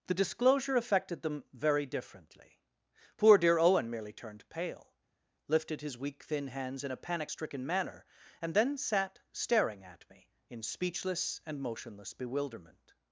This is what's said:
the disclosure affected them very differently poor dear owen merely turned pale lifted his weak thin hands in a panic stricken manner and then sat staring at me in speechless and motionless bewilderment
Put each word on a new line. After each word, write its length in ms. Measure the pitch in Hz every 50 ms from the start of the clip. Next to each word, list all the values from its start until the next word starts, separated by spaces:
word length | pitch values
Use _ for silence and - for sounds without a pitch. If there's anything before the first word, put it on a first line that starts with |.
| _
the 60 | - 185
disclosure 600 | 160 196 - - - 240 254 277 277 247 - 269
affected 460 | 240 226 - 208 185 - - 175 135
them 240 | - 156 151 147 - _ -
very 320 | 117 139 156 147 147 147
differently 720 | 127 139 127 120 - - 101 80 _ - 64 60 - _ _ _ _ _ _ _ _ _ _ - - _
poor 200 | - 208 220 208
dear 220 | 180 165 170 170 160
owen 300 | 165 180 190 165 120 117
merely 240 | 117 113 107 107 104
turned 340 | - - 110 107 107 - _
pale 440 | - 160 180 175 117 - - _ _ _ _ _ _ _ _ _ _ _ _ -
lifted 320 | 151 160 - - 160 143
his 180 | 147 147 123 117
weak 240 | 131 143 139 _
thin 260 | - - 151 143 143 135
hands 360 | 123 139 131 131 135 131 143
in 60 | 135
a 60 | 131
panic 360 | 123 - - 175 165 151 -
stricken 380 | - - 165 151 - 135 127
manner 380 | 147 175 190 175 117 - - _ _ _ - - - - _
and 140 | - 165 156
then 220 | 196 233 269 294
sat 420 | 269 - - 220 196 196 190 _ - _ _
staring 520 | _ - - - 240 220 165 117 104 98
at 260 | 95 92 90 _ - _
me 220 | 98 95 _ _ _ _ _ _
in 140 | 127 113
speechless 760 | 110 - - - 185 180 180 - - 190 180 - - - - - _
and 160 | 160 151 139
motionless 520 | 139 123 113 - - 117 107 101 101 -
bewilderment 800 | - - 131 120 127 143 143 135 - 101 82 80 80 _ _ _ _ _ _ _